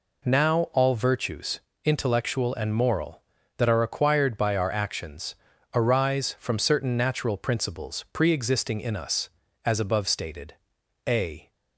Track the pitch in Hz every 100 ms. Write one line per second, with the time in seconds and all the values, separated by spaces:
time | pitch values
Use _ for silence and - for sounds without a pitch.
0 | _ _ 127 135 156 165 170 131 131 120
1 | 127 127 - 78 - - _ _ 151 151
2 | 127 117 - - 120 117 107 107 123 92
3 | 76 - _ _ _ - 117 113 117 -
4 | 147 151 135 110 104 101 92 104 104 -
5 | 80 73 - - _ _ _ 120 113 127
6 | 135 139 131 - - 110 - 151 131 120
7 | 127 - 120 101 - 117 - 80 71 -
8 | - - 165 156 117 131 - 107 117 101
9 | 76 - - _ _ _ 117 110 101 107
10 | 95 - 82 76 73 - _ _ _ _
11 | - 120 87 76 _ _ _